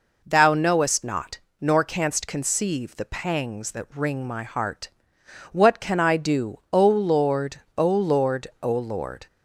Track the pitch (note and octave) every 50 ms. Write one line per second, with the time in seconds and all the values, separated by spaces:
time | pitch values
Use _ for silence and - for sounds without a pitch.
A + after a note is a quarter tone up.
0 | _ _ _ _ _ - D#3 D#3 D3+ D#3 D#3 D#3 D#3 E3+ F3 E3 D3 C#3 - -
1 | - A#2+ G#2 F2 C#2 - - - _ _ _ _ C#3+ D3 D#3 D#3+ D#3+ - - F#3
2 | D#3+ D3+ - - - - - D3 C3+ - - - G#3+ G3 E3 C3 A#2+ - - -
3 | G#2+ _ - - - F3+ E3+ D3+ C3 A#2+ G#2+ G#2 A2 - - A#2 - _ - C#3+
4 | D3 D3 C#3 C3 C3 B2 A#2+ A2+ A2+ - - B2 A2 G2+ - _ - - _ _
5 | _ _ _ _ _ - - - - - - E3+ G3 A3+ A#3 - - - F#3+ F3
6 | E3 E3 D#3+ D#3+ D3+ D3+ D3+ C3+ A#2+ G#2+ - _ _ _ - F#3 G3 G#3 G#3+ G#3+
7 | G3+ F3 D#3+ D3+ D3 C#3+ C#3 C#3 C#3 C#3 - - _ _ _ - D#3+ F3 F#3+ G3+
8 | G3+ E3+ D3 C#3 C3+ C3 C3 C3 - - _ _ - B2 A#2 B2 A#2+ A2+ A2 F#2
9 | C#2+ B1+ C2 - - _ _ _